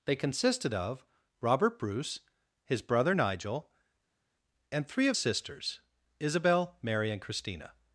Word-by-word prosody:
They 140 Hz, -, +2 dB
consisted 150 Hz, -, +1 dB
of 125 Hz, +7 st, -4 dB, 0.4 s
Robert 135 Hz, -, +4 dB
Bruce, 100 Hz, -, -4 dB, 0.4 s
his -, -, -1 dB
brother 120 Hz, +9 st, +3 dB
Nigel, 100 Hz, -, 0 dB, 1.0 s
and 150 Hz, -1 st, -2 dB
three 265 Hz, +2 st, +3 dB
of 265 Hz, -, +3 dB
sisters -, -, -1 dB, 0.4 s
Isabel, 175 Hz, +3 st, +3 dB
Mary, 110 Hz, -1 st, 0 dB
and 105 Hz, -2 st, -5 dB
Christina. -, -, -7 dB
140 Hz, 120 wpm, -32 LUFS, 110-180 Hz, 1.0 s, Robert